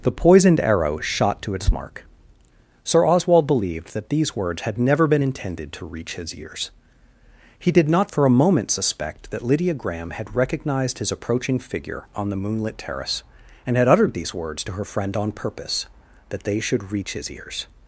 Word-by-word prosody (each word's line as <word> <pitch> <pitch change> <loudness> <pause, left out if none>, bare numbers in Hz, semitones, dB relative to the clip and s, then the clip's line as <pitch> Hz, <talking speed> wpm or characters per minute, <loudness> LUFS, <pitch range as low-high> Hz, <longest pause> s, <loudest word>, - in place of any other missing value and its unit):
The - - +2
poisoned 180 -1 +7
arrow 75 -9 +2
shot - - 0
to - - -4
its 95 -1 -1
mark. 80 - -9 0.8
Sir 165 - +4
Oswald 170 -1 +5
believed 95 - -2
that 105 -1 -7
these 150 0 0
words 85 -4 -4
had 115 0 -4
never 145 +6 +4
been 150 -1 +3
intended 95 - -4
to - - -10
reach 80 -1 -10
his 85 -2 -8
ears. - - -8 0.9
He 175 - +1
did 170 -4 +5
not 190 +5 +3
for 145 -6 +2
a 135 - +6
moment 150 +7 +4
suspect - - -2
that - - -7
Lydia 150 +8 +1
Graham 85 - -7
had 105 +7 -9
recognized 135 -1 -1
his 105 -3 -1
approaching 125 +2 -2
figure - - -9
on 100 -1 -4
the 100 - -4
moonlit 110 +3 -4
terrace, - - -5 0.4
and 120 - 0
had 125 0 +4
uttered 215 +4 +6
these 85 0 -6
words 80 -4 -6
to - - -9
her 105 +2 -6
friend 100 0 -4
on 105 0 -2
purpose 105 - -4 0.4
that - - -9
they 105 +2 -1
should 110 -4 -2
reach 100 -2 -4
his - - -7
ears. - - -9
120 Hz, 190 wpm, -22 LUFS, 95-150 Hz, 0.9 s, poisoned